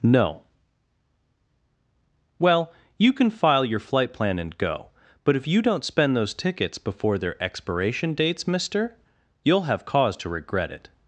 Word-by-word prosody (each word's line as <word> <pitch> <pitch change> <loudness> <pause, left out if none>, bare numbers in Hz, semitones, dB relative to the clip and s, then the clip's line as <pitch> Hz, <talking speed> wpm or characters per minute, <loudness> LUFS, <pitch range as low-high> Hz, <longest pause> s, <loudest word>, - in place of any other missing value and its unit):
"No." 115 -8 +4 2.0
"Well, 170 -1 +4 0.3
you 240 +5 +6
can 260 -3 +3
file 155 -11 +4
your 110 -3 -2
flight 125 +2 0
plan 100 -7 -1
and 85 -2 -9
go, - - -4 0.3
but 145 - +4
if 135 +2 -4
you 195 +8 +4
don't 230 -6 +1
spend 145 -5 +2
those 110 -3 -1
tickets 185 0 -3
before 105 -1 -2
their 90 -2 -5
expiration 105 - -2
dates, 165 +2 0
Mister, 205 +6 -1 0.5
you'll 195 +1 +4
have 135 -7 -2
cause 135 -9 +2
to 90 - -9
regret 85 -3 -4
it." - - -15
135 Hz, 150 wpm, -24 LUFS, 110-180 Hz, 2.0 s, you